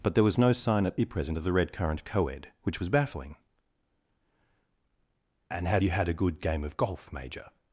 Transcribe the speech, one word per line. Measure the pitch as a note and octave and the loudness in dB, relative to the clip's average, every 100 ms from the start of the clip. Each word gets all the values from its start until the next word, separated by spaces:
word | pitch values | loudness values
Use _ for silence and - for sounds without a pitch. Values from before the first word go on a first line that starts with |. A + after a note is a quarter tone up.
But | G#2 | 2
there | A2+ | 4
was | G#2+ A2 | 4 6
no | B2 | 4
sign | B2 - G#2 | 4 2 2
at | F#2 - A#2 | 2 0 -2
present | F#2+ D2 D#2+ | -2 -2 -2
of | |
the | E2+ | 2
red | F2+ E2+ | 2 2
currant | - E2 D#2 | 0 -2 -2
coed, | - G#2+ D2 C#2 - _ | -2 -2 -2 -4 -16 _
which | - - | -6 -4
was | F2+ | 0
baffling.... | C#3+ C#3 D2 C2+ D#2 _ _ _ _ _ _ _ _ _ _ _ _ _ _ _ _ _ _ _ _ _ | 0 0 -6 -12 -18 _ _ _ _ _ _ _ _ _ _ _ _ _ _ _ _ _ _ _ _ _
"And | F2 F2 | -6 0
have | G2 | 2
you | G2 | 2
had | F#2 E2+ | 2 -2
a | E2+ | 0
good | F#2 D#2+ | 0 0
game | F2 D#2+ | -2 -2
of | D2 - | -4 -4
golf, | A2+ F2 - | -4 -4 -12
Major?" | D2 B1+ - - _ _ | -12 -12 -14 -16 _ _